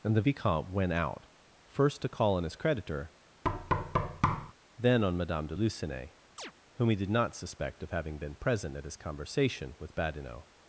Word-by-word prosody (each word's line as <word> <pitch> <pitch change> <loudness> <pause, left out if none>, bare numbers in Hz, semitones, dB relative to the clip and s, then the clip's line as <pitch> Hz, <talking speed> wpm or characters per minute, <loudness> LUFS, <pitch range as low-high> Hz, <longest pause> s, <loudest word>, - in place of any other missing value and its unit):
And 110 +1 +3
the 110 - +6
vicomte 95 - +2
went 95 -3 +1
out, 85 -1 -1 0.4
first 140 +1 +3
to 135 - -1
call 110 -5 +3
on 90 -2 +1
his 80 - -5
creditor, - - -1 1.7
then 125 -1 +6
on 90 -3 +3
Madame 85 -3 -1
de 80 - -7
Lucenay, 80 - -2 0.6
whom 120 -1 +3
he 110 - +6
did 100 -1 -2
not 115 +2 +3
suspect - - -6
of - - -9
having 80 -2 -3
been 75 0 -8
present 70 - 0
at 70 - -9
his 70 - -8
conversation 75 - -1
with - - -12
Badinot. 75 -6 -4
90 Hz, 170 wpm, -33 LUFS, 75-110 Hz, 1.7 s, the